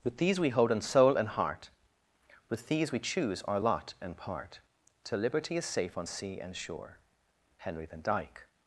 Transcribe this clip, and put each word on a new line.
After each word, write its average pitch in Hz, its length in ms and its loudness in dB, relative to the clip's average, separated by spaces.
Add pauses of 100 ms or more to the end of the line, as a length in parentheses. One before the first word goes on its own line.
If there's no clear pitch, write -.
With 120 140 -2
these 180 220 4
we 160 100 4
hold 117 220 6
in 110 100 2
soul 131 340 8
and 107 140 0
heart, 82 400 -2 (800)
With - 180 -6
these 156 240 0
we 120 80 -2
choose 113 440 -2
our 101 160 -2
lot 98 420 0
and 87 160 -8
part, 82 440 -10 (440)
Till 107 160 -2
liberty 156 380 -2
is 165 80 -4
safe 90 320 -2
on 87 100 -6
sea 95 340 -8
and 90 160 -10
shore. - 440 -10 (580)
HENRY 80 280 -6
VAN 80 160 -14
DYKE. 101 460 -4 (180)